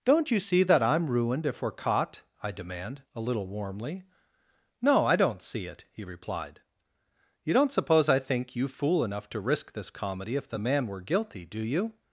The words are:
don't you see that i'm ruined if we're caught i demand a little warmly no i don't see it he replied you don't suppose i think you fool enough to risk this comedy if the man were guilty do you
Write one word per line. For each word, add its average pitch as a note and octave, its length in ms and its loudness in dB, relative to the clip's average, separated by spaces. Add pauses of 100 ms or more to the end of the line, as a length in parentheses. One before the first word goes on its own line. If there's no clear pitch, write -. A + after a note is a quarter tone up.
don't D4+ 280 4
you A3 80 2
see F3+ 240 4
that F3 180 6
i'm C#3+ 280 2
ruined A#2+ 360 0
if - 160 -4
we're A#2 100 -2
caught - 520 0 (180)
i G#2 100 -4
demand F#2 520 -10 (100)
a A#2 80 -8
little A2+ 260 -2
warmly G#2 560 -6 (760)
no A#3 240 4
i C3 100 6
don't C#3+ 260 0
see G2 260 -6
it D#2 240 -12
he G#2+ 120 -10
replied F2 580 -6 (800)
you D#3 100 0
don't C4+ 200 2
suppose D#3 340 4
i C3+ 120 4
think B2 360 -4
you B2+ 120 0
fool D3+ 360 0
enough G2+ 280 -4
to A2+ 80 -6
risk B2 340 -2
this - 160 -8
comedy G2 460 -6
if C#3 120 -4
the G#2+ 120 -8
man B2+ 280 0
were G2 140 -8
guilty B2 440 -4
do G2 140 -8
you D3+ 340 -2 (200)